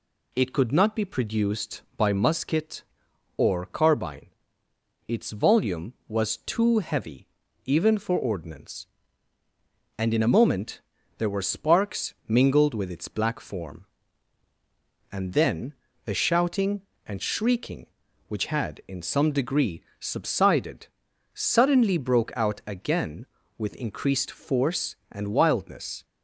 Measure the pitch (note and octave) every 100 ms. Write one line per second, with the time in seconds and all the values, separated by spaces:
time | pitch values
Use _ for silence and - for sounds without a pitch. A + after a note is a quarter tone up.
0 | _ _ _ - C3 - B2 D3 G#3+ -
1 | G3 - G#2+ G#2+ G2+ G#2+ - - _ -
2 | G#2 G2 A#2+ E3 - D#3 - - _ _
3 | _ _ _ - A2+ F2+ F2+ - D#3+ C#3+
4 | E2 C#2+ D2+ _ _ _ _ _ _ _
5 | - A#2 - G#2+ D#3 A3+ A#2 E2+ E2+ -
6 | _ G#2+ A2 - - - A#3 A3+ - C#3+
7 | F2 C2+ _ _ _ _ - D3 G#3 G#3+
8 | - F3+ C3 F#2+ D#2+ D2+ - - - _
9 | _ _ _ _ _ _ _ _ _ -
10 | A2+ A2 A2 F3 A3+ G2 - - _ _
11 | _ _ G#2+ G2+ F#2+ - D3+ F3 G3+ -
12 | - _ - A#2 C3+ D3 D3 A2+ F#2+ F2
13 | - - A2 A2+ - F#2+ D#2 D#2 - _
14 | _ _ _ _ _ _ _ _ _ _
15 | _ G2 F#2 A#2 D3+ E2 B2 - _ _
16 | - G2 - F3 F3 - G3 G3+ _ _
17 | - G2+ - - A3+ A#3+ - D2 - _
18 | _ _ _ G#2 - D3+ F#2 D2 - F#2
19 | - - D3+ C#3+ B2+ C#3 A#2 E2 _ _
20 | - A2 - - G3 E3 E2+ C2+ - _
21 | _ _ _ - - - C4+ C4+ A3 F3
22 | B2 B2 A2+ B2+ A2 G#2 - F#2+ - E3+
23 | F#2+ D#2+ B2+ _ _ - G#2+ - A#2 -
24 | C#3 C3+ - - - B2+ C#3+ F3+ - -
25 | _ G2+ G2+ A#2 D#3+ A#2 - B1+ - -
26 | _ _